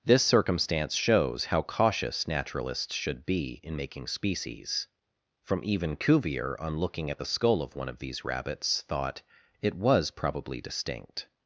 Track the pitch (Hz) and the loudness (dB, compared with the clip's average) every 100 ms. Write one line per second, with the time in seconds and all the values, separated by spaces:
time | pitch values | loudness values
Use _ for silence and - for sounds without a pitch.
0 | - 131 - 113 98 90 - 80 76 - | 8 6 8 4 6 0 2 0 0 0
1 | - 107 67 60 - 82 - - 113 - | 4 4 4 -2 0 0 0 2 2 4
2 | 60 - - 76 67 - 64 - - - | -4 -4 -2 -2 -2 -4 -4 -4 -6 -4
3 | - 64 - 92 67 62 80 78 69 69 | -4 -4 -2 -2 -2 -8 -6 -6 -6 -8
4 | 64 - 101 90 - 57 - - - _ | -8 -4 -2 -2 -6 -10 -6 -6 -6 _
5 | _ _ _ _ - 92 101 101 82 76 | _ _ _ _ -4 -2 0 0 0 0
6 | - 156 80 65 65 - 80 78 87 - | 4 4 2 -4 -4 -4 -4 -2 -2 -2
7 | 76 71 65 - 117 101 67 71 65 60 | -6 -6 -6 2 2 2 0 -6 -8 -6
8 | 67 64 65 65 64 69 - - - 71 | -8 -6 -4 -4 -4 -6 -4 -4 -2 -2
9 | 67 - _ _ _ _ 104 90 110 120 | -2 -6 _ _ _ _ -4 0 4 4
10 | 76 - 76 73 67 64 - - - 58 | 2 -2 -2 -2 -6 -8 -8 -8 -6 -8
11 | 50 - - _ | -10 -16 -16 _